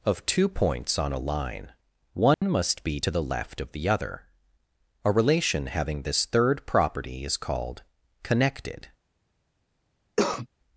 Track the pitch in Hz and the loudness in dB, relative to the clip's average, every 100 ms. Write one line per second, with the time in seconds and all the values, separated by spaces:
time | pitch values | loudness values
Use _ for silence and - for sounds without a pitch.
0 | - 92 - - 190 - 90 64 60 - | 0 -2 0 2 2 2 0 0 -4 -2
1 | 71 67 65 73 65 50 - - _ _ | -2 -2 -2 -2 -4 -8 -14 -20 _ _
2 | _ 98 117 151 196 82 87 - 78 73 | _ 2 4 4 2 0 0 -4 -4 -2
3 | 76 82 69 64 57 - 69 76 85 107 | 0 0 -2 -4 -6 -10 -8 -4 0 0
4 | 58 50 _ _ _ _ _ _ _ _ | -2 -10 _ _ _ _ _ _ _ _
5 | 104 104 117 165 - 76 67 85 73 73 | 2 4 4 2 2 -2 -2 -2 -2 -2
6 | 71 71 - 117 120 139 - 110 78 - | -2 -2 2 4 4 2 2 2 2 -2
7 | 64 64 69 - - 65 60 64 - _ | -8 -8 -6 -6 -2 -4 -4 -8 -16 _
8 | _ _ - 117 135 - - - - _ | _ _ 0 2 2 -2 -12 -12 -16 _
9 | _ _ _ _ _ _ _ _ _ _ | _ _ _ _ _ _ _ _ _ _
10 | _ - - - 123 _ _ | _ 0 0 -2 -10 _ _